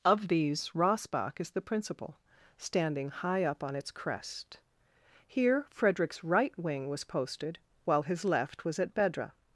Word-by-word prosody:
Of 210 -3 +6
these 155 -3 +2
Rossbach 190 +6 +1
is 175 -2 -5
the 190 - -2
principal, 215 +2 -5 0.4
standing 150 -7 0
high 180 +7 0
up 145 -3 -1
on 140 0 -4
its 140 - -5
crest. - - -7 0.7
Here 260 +2 +3
Frederick's 180 - +2
right 200 - +3
wing 145 -6 -3
was 145 0 -3
posted, 150 +5 -4 0.3
while 145 - +5
his 180 +3 -3
left 150 -7 +1
was 165 0 -2
at 185 - -1
Bedra. 195 -7 +1
170 Hz, 150 wpm, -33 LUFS, 150-195 Hz, 0.7 s, Of